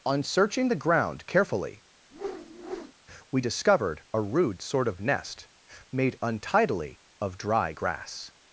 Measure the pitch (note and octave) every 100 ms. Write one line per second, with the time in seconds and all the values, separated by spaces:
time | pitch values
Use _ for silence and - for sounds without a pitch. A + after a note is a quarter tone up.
0 | B2+ C#3+ C#3 - G#3 - B3+ F#3 D#3 E3
1 | G2 C#2+ - F3+ G3 G#2 C#2+ G1+ _ _
2 | _ D4+ G4 F4 - F4 F4 F#4 - -
3 | - - - C3+ A#2 - - F#3 F#2+ D#2
4 | - A2 G2+ C#3 D3+ F2+ - C3+ A#2+ F2+
5 | G#2+ B2+ - - - _ - - - C3
6 | C3 - A#2 A2 - G#3 G#3+ G2 D2 -
7 | _ _ G2+ F#2 G#2 A2 E2 D#2+ F#2+ D#2
8 | - - - _ _